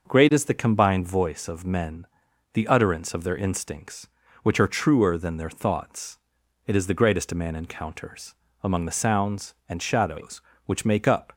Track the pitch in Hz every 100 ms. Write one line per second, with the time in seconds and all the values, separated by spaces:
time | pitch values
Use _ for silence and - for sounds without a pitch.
0 | _ 131 147 143 - - 120 107 101 95
1 | 87 95 87 73 - 82 92 92 82 80
2 | - _ _ _ _ 113 110 127 104 80
3 | 82 90 87 87 98 90 - 76 - -
4 | - _ _ _ 110 - 101 - - 139
5 | 98 85 85 80 80 - 104 78 - -
6 | - - _ _ _ _ - 101 92 92
7 | 113 90 - 85 82 80 80 - 78 -
8 | 80 - - _ _ _ 101 90 82 -
9 | 117 104 101 98 - _ _ 82 - 120
10 | 85 78 - - _ _ - 92 110 107
11 | 135 113 -